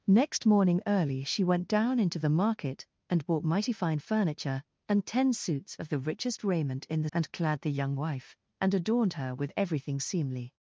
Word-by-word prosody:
Next 240 +8 +5
morning 195 -4 +6
early 155 -10 +1
she 170 +8 +1
went 180 0 +2
down 225 +4 +2
into 175 -5 +1
the 155 -1 +1
market 160 -4 0 0.2
and 170 -5 +1
bought 160 -3 0
mighty 195 +9 +1
fine 170 -8 -1
furniture 150 -8 -1 0.3
and 205 -2 +3
ten 260 +3 +2
suits 165 - -3
of 155 - -9
the 145 - -1
richest 190 - -3
raiment 155 -9 -1
in 160 0 -1
the 155 - -2
and 165 -2 -1
clad 155 -4 -1
the 155 -3 -1
young 140 0 -1
wife 140 -2 -5 0.2
and 190 +1 +3
adorned 210 +1 +2
her 130 -6 -5
with 145 +3 -5
everything 150 -8 -1
seemly. 130 -4 -3
165 Hz, 190 wpm, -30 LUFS, 145-200 Hz, 0.3 s, morning